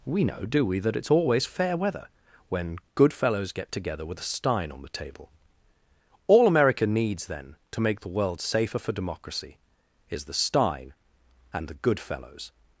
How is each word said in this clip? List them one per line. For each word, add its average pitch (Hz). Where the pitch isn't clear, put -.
We 175
know, -
do 139
we, 95
that 104
it's 110
always 147
fair 180
weather 190
when 87
good 147
fellows 101
get -
together 78
with 85
a -
stein 98
on 67
the 69
table. -
All 226
America 143
needs, 107
then, 71
to -
make 110
the -
world 92
safer 113
for -
democracy -
is 71
the 76
stein 71
and 80
the -
good 113
fellows. -